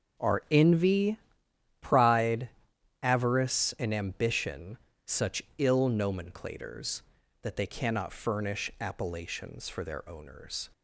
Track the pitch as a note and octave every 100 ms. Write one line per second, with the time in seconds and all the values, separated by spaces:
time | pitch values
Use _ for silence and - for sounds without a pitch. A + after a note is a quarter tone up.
0 | _ _ A2+ G2+ - D3+ D#3+ E3 F#3 G3
1 | G3+ A3 _ _ _ _ _ _ - C3+
2 | A#2+ A#2 A2+ A2+ - - _ _ _ _
3 | B2+ B2+ A#2+ B2+ B2+ - - - A#2 G#2+
4 | G2 - A#2 - G2+ C#2+ F2 A#2+ _ _
5 | - - G2+ - - - C3+ C3 C3 A2
6 | G2+ F#2 F2 - - - A2+ - - -
7 | _ _ _ _ A2+ - G2 - A#2+ A2
8 | F#2 - - G#2 G#2 G2+ - - G#2 -
9 | F#2 E2+ F2 - F2 E2 - - E2+ D2+
10 | - E2 D2 - D2 - - _